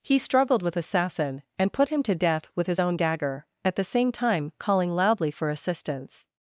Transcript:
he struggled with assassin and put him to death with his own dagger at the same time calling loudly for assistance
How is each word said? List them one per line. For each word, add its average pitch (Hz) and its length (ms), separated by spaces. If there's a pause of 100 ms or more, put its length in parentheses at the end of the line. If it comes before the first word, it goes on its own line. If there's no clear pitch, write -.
he 269 160
struggled 254 460
with 175 120
assassin 165 680 (160)
and 190 140
put 277 160
him 302 140
to 202 120
death 160 400
with 175 120
his 180 140
own 180 180
dagger 160 480 (200)
at 185 100
the 196 80
same 247 280
time 180 480
calling 185 320
loudly 180 400
for 151 180
assistance 151 760 (220)